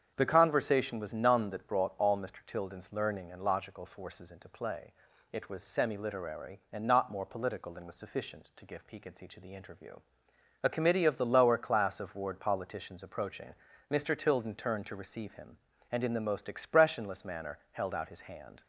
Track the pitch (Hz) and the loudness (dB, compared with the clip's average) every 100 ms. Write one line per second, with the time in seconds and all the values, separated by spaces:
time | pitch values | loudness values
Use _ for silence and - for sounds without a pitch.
0 | _ - 135 160 165 147 - 135 - 117 | _ 0 6 6 6 4 4 2 2 -6
1 | 104 113 120 123 104 92 - 101 92 - | -6 2 6 6 2 -4 -2 0 0 2
2 | 104 101 92 - - 113 95 95 90 107 | 2 2 -4 -12 -6 -4 -4 -8 -8 -2
3 | 107 101 87 90 98 95 - - 90 - | -2 -2 -8 -4 0 0 -2 -14 -14 -10
4 | 90 - 107 85 - - 113 87 - _ | -12 -12 -16 -18 -20 -8 -6 -6 -10 _
5 | _ _ _ 113 - 98 - - 117 101 | _ _ _ -10 -8 -10 -4 -2 -2 -2
6 | 104 98 85 78 67 101 _ 107 113 127 | -6 -6 -6 -8 -10 -14 _ -6 4 4
7 | 117 101 95 113 123 104 87 85 85 - | 4 -6 -6 -4 -4 -4 -10 -12 -14 -14
8 | - - - 78 - - 95 85 - 107 | -6 -6 -6 -14 -20 -20 -14 -14 -12 -14
9 | 92 - 90 - 92 95 95 82 60 - | -14 -14 -16 -16 -14 -14 -14 -16 -16 -16
10 | _ _ _ _ _ _ 180 - 160 180 | _ _ _ _ _ _ -2 2 2 4
11 | 160 135 120 131 123 117 - 110 98 - | 2 2 4 8 8 6 2 2 2 -2
12 | 98 101 98 92 - 95 90 101 - 90 | -8 -6 -6 -4 0 0 -2 -10 -10 -14
13 | 92 - 98 - 123 - - - _ 143 | -10 -6 -6 -6 -14 -16 -20 -20 _ -2
14 | 147 151 160 131 110 104 123 107 98 98 | 0 0 2 2 0 -4 -2 -2 -4 -10
15 | 95 117 104 - 73 - _ _ _ 120 | -10 -8 -10 -12 -18 -20 _ _ _ -2
16 | 120 117 107 101 - - - 160 156 - | 0 0 0 -2 -4 -10 4 8 8 4
17 | 104 92 98 82 78 73 _ - 98 90 | -6 -8 -8 -8 -8 -10 _ -6 -4 -4
18 | 73 85 - 82 64 50 | -6 -12 -16 -16 -16 -18